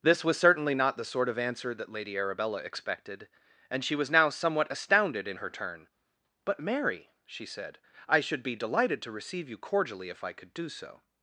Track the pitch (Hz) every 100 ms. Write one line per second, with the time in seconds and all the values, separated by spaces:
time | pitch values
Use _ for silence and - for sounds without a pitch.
0 | 147 170 - - 175 156 147 135 135 120
1 | 113 131 123 113 123 120 127 113 - 107
2 | 104 98 98 98 110 101 87 - - 92
3 | - 98 107 _ _ _ _ 131 127 147
4 | 139 160 151 - 170 156 151 143 - 202
5 | 202 110 98 92 98 - 98 85 78 _
6 | _ _ _ _ - 196 156 262 220 87
7 | - _ _ - 110 - 82 - _ -
8 | - 156 - 143 127 113 110 160 247 135
9 | 120 107 - 180 147 110 - 202 151 98
10 | 92 87 92 - 92 - 170 - 73 -
11 | _ _